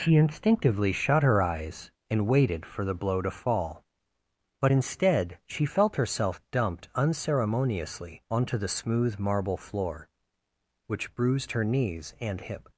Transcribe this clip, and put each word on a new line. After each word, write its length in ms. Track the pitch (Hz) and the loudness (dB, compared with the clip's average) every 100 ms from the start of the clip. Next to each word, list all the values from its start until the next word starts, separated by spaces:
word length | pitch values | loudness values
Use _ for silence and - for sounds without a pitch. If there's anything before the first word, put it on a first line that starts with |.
She 120 | 165 | 6
instinctively 760 | 156 156 - 220 226 131 101 101 | 6 4 2 2 4 4 2 0
shut 280 | 92 - 147 | 0 2 4
her 220 | 143 104 | 6 4
eyes 480 | 90 82 80 - - _ _ | 2 -2 -6 -10 -18 _ _
and 160 | 110 | 0
waited 400 | 104 135 123 80 | 4 4 4 0
for 180 | - - | -6 -4
the 120 | 98 | -2
blow 260 | 87 98 95 | -2 0 0
to 80 | 92 | -2
fall. 540 | - 127 110 80 80 _ _ _ _ _ _ _ _ | -4 -2 0 -2 -8 _ _ _ _ _ _ _ _
But 140 | 135 | 2
instead 680 | 135 - - 190 135 87 85 | 2 0 0 2 2 -2 -8
she 220 | _ - 147 | _ -4 -2
felt 300 | - 208 - | 2 0 0
herself 440 | 117 - 101 - _ | -2 -2 -4 -4 _
dumped 360 | 127 107 82 - | -2 -2 -4 -8
unceremoniously 1300 | - 147 160 - 143 107 117 131 98 78 - 87 82 _ | -2 0 0 -2 0 0 0 0 -2 -6 -10 -14 -16 _
onto 260 | 113 123 110 | -2 0 -2
the 100 | 98 | -4
smooth 500 | - 113 117 120 98 | -4 -2 0 0 -2
marble 380 | 98 101 98 90 | -2 0 -2 -6
floor, 520 | - 101 90 73 - _ _ _ _ _ _ _ - | -6 -4 -4 -6 -16 _ _ _ _ _ _ _ -8
which 260 | 107 - - | -8 -6 -2
bruised 340 | 123 135 - | 0 0 -4
her 140 | 117 | -2
knees 500 | 107 131 113 82 78 - | 0 0 -2 -6 -12 -10
and 200 | 113 95 | -8 -8
hip. 260 | - 85 - | -8 -12 -12